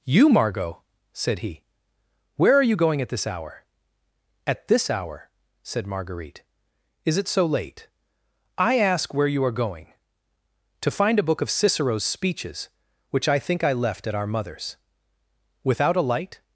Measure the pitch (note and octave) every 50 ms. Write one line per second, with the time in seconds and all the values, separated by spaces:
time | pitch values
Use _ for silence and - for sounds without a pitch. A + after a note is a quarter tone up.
0 | _ B2+ C3 F#3+ C#4+ D#4 A#3+ D3+ A2+ A2 F2+ G2 F2+ E2 E2 - _ _ _ _
1 | _ _ _ - - A#2+ G#2+ F2+ - G#2 D#2 - _ _ _ _ _ _ _ _
2 | _ _ _ _ _ _ _ - D#3 A3 C4+ C#4 C4+ A#3 A3 E3 E3 D#3+ D#3 C#3+
3 | C3 - B2 A2 - G#2+ F#2 F2 D#2+ D2+ - - _ _ _ _ _ _ _ _
4 | _ _ _ _ _ _ _ _ _ C#3 C3 - _ - A3 B3 - - B2 G2
5 | F#2 E2 D2+ D2 - _ _ _ _ _ _ _ _ - - A#2+ G2+ G2+ G2 F#2+
6 | F#2 F2+ F2+ F2 D#2+ D2 _ - _ _ _ _ _ _ _ _ _ _ _ _
7 | _ E3 D#3 F#3 G3 - - G3 F3+ D#3+ D3+ A#2 E2+ C#2+ _ - - _ _ _
8 | _ _ _ _ _ _ _ _ _ _ _ - F3+ A3 C4 B3 G#3 F#3+ F#3 D#3+
9 | - - - C#3 C#3+ C#3+ D3 C#3 C3+ B2+ A#2 A#2+ A#2+ G#2 F2 D#2+ D#2+ - _ _
10 | _ _ _ _ _ _ _ _ _ _ _ _ _ _ _ _ - D3 - -
11 | G3+ G#3+ A#3 G#3+ E3+ D3 D#3 - C#3+ A#2 - - - - - - D3 B2+ A2+ G#2+
12 | - - - - - F#3 E3+ - - E2 D2+ - - - _ _ _ _ _ _
13 | _ _ - C3+ - D#3 C#3+ C#3+ - - F3+ E3+ - D3 C3+ A#2+ A#2+ A2 F#2+ -
14 | - A2+ G2+ G#2 G#2 G#2 A2 A2 G2+ F2+ D2+ - - - - _ _ _ _ _
15 | _ _ _ _ _ _ _ _ _ _ _ _ _ C3+ A#2 - C#3+ D#3 F3 F#3
16 | D3+ B2 A#2+ C3+ F#3 - - - _ _ _